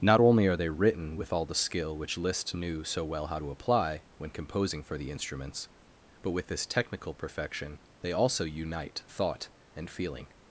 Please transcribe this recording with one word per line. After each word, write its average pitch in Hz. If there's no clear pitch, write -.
Not 107
only 117
are 92
they 82
written 80
with -
all 82
the 76
skill 80
which 76
Liszt 90
knew 85
so -
well 78
how 80
to 76
apply 78
when -
composing 82
for 78
the 69
instruments, -
but 92
with 90
this -
technical -
perfection 73
they 87
also 107
unite 80
thought -
and 82
feeling. 78